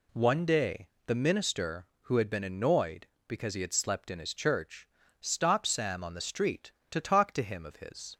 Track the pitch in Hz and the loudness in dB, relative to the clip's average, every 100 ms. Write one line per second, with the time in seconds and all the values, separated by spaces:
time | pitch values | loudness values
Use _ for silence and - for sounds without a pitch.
0 | _ 110 117 147 170 156 127 - - _ | _ 2 4 4 4 2 2 -4 -12 _
1 | - 120 139 202 - - 85 85 - _ | -2 2 4 2 0 -2 -4 -4 -12 _
2 | - 123 104 104 95 92 123 170 87 87 | 0 2 2 -2 -4 0 2 2 2 -6
3 | - _ _ 117 110 95 90 - - 98 | -18 _ _ -6 -4 -4 -2 -2 0 -4
4 | - 87 80 - 151 120 80 - - _ | -4 -8 -8 0 2 2 -4 -16 -20 _
5 | _ _ - - 165 214 - - 104 90 | _ _ -6 0 4 2 2 -2 -2 -4
6 | 87 87 - - 196 - - _ _ 160 | -6 -6 -8 0 -2 -2 -12 _ _ -6
7 | - 196 202 - 98 92 78 - 80 80 | 2 4 4 -2 -4 -6 -10 -12 -14 -12
8 | - | -14